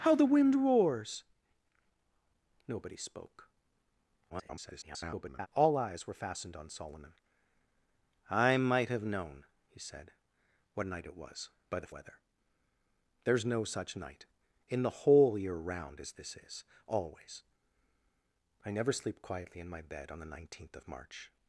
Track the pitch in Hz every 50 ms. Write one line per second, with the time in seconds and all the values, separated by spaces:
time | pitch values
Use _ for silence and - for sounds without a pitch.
0 | - 320 311 285 294 254 285 294 277 269 269 269 269 269 254 233 190 160 127 110
1 | 110 - - - - _ _ _ _ _ _ _ _ _ _ _ _ _ _ _
2 | _ _ _ _ _ _ _ _ _ _ _ _ _ - 120 98 - 90 - -
3 | - - _ 87 85 - _ - - _ _ _ _ _ _ _ _ _ _ _
4 | _ _ _ _ _ _ 82 90 - - - - - - - - - - - -
5 | 85 85 90 90 - - 67 - 98 - _ 139 151 160 151 135 120 107 87 87
6 | - - 98 - - 95 87 - - 92 80 78 76 78 - - 82 76 76 78
7 | 71 76 85 _ _ _ _ _ _ _ _ _ _ _ _ _ _ _ _ _
8 | _ _ _ _ _ - 95 107 120 127 131 131 131 127 123 127 120 113 123 113
9 | 104 110 101 98 87 78 69 69 71 _ _ _ _ _ _ - - - - 71
10 | 73 - _ _ _ _ _ _ _ _ _ _ _ _ _ 104 101 95 92 85
11 | 78 73 76 87 73 67 - - - - _ _ _ _ 90 90 82 - 73 71
12 | 76 - - _ _ _ _ _ _ _ _ _ _ _ _ _ _ _ _ _
13 | _ _ _ _ _ 120 123 120 104 120 120 113 107 98 - 101 90 - - 98
14 | 85 69 71 _ - _ _ _ _ _ _ _ _ _ 127 123 123 117 - -
15 | - 143 143 143 139 123 107 104 98 95 90 82 80 87 90 90 80 69 71 71
16 | 71 - - - - - - - - - - - - _ - - _ - 117 104
17 | 85 78 - - - - - - _ _ _ _ _ _ _ _ _ _ _ _
18 | _ _ _ _ _ _ _ _ _ _ _ _ - 107 101 107 113 135 139 -
19 | - 113 101 _ - - 95 90 90 87 - 87 85 87 87 82 80 73 80 73
20 | 69 - 78 80 80 80 76 78 82 - - - 80 71 - 69 - - 71 64
21 | 64 _ - - - - _ _ _